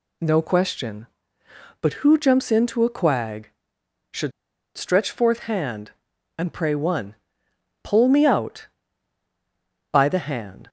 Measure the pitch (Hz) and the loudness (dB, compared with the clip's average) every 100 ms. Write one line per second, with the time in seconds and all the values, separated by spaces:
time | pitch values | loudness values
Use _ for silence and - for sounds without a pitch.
0 | _ _ 160 160 160 180 185 - 117 104 | _ _ 0 0 2 0 0 -4 -10 -10
1 | 113 _ _ _ _ - - _ 151 - | -16 _ _ _ _ -20 -20 _ -4 2
2 | 285 302 277 262 - 220 233 240 233 233 | 2 4 4 2 2 0 2 0 -2 0
3 | 165 131 110 107 110 _ _ _ _ _ | 0 0 -4 -10 -14 _ _ _ _ _
4 | _ - 143 _ _ _ _ - - 180 | _ -8 -8 _ _ _ _ -18 0 0
5 | - - 233 233 - 208 139 107 104 _ | 0 -2 0 0 -4 -4 -4 -6 -12 _
6 | _ _ _ - 175 - 160 147 156 160 | _ _ _ -8 -8 -4 -2 0 -2 -2
7 | 101 - _ _ _ _ _ _ - 208 | -6 -16 _ _ _ _ _ _ 0 2
8 | 254 285 294 160 107 - - _ _ _ | 4 4 4 2 -2 -12 -20 _ _ _
9 | _ _ _ _ _ _ _ _ _ 143 | _ _ _ _ _ _ _ _ _ 0
10 | 143 180 151 127 104 95 - | 2 0 -4 -6 -8 -16 -20